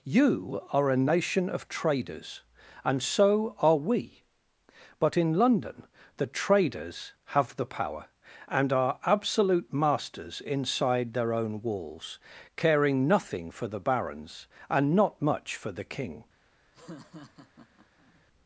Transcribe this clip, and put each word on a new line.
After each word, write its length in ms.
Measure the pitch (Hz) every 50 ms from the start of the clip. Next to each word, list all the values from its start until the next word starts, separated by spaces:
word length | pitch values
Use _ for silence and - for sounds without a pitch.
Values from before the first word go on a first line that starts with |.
| _
You 580 | 139 139 233 294 254 139 92 92 104 - - - - -
are 160 | 143 143 135
a 80 | 131
nation 500 | 131 131 139 165 180 - - - 196 180
of 200 | 190 - - -
traders, 760 | _ - - - 165 147 131 120 - 80 78 - - - - _ _ _ _ - - - - -
and 200 | 135 135 131 -
so 520 | - - - 202 202 208 214 220 220 220 -
are 160 | - 156 165
we; 480 | 147 147 190 247 196 - - - - _ _ _ _ _ _ _ _ _ _ _ - - - -
but 180 | _ 165 151 -
in 200 | 175 170 160 160
London 500 | 180 226 254 240 175 113 - - - - _ _ _ - - _
the 80 | - 143
traders 880 | 120 - - - - 196 202 185 135 104 82 78 87 85 - - - - _ _ - -
have 200 | 143 135 - -
the 120 | - 127
power, 400 | - - - 101 76 76 78 - - _ _ _ - - - -
and 240 | - 185 139 139 131
are 300 | 135 131 131 127 - - -
absolute 680 | 170 202 208 - - - - 208 190 185 175 165 _ -
masters 680 | 139 156 151 135 120 - - - 98 82 85 - -
inside 720 | - - 143 139 131 123 - - 147 127 123 123 123 117
their 220 | 113 127 117 117 113
own 280 | 113 113 110 107 104
walls, 560 | 104 117 104 95 82 76 78 82 - - - - _ - - - - - _
caring 540 | - - 160 156 147 143 143 139 131 131 147
nothing 420 | 196 190 - - - 92 82 82
for 160 | - - 123
the 140 | 104 104 101
barons, 680 | 87 - 131 120 98 76 73 76 76 82 - - - _ _ - - _
and 260 | - 139 143 143 165
not 260 | 208 208 170 - _
much 360 | 147 151 117 - _ - -
for 160 | - - 110 90
the 100 | 90 95
king. 400 | _ - - - 80 76 73 - _ _ _ _ _ _ _ _ _ _ - - - 165 139 127 - - 156 143 127 _ - 131 _ _ - - _ _ _ - _ _ _ _ _ _ _ _ _ _ _ _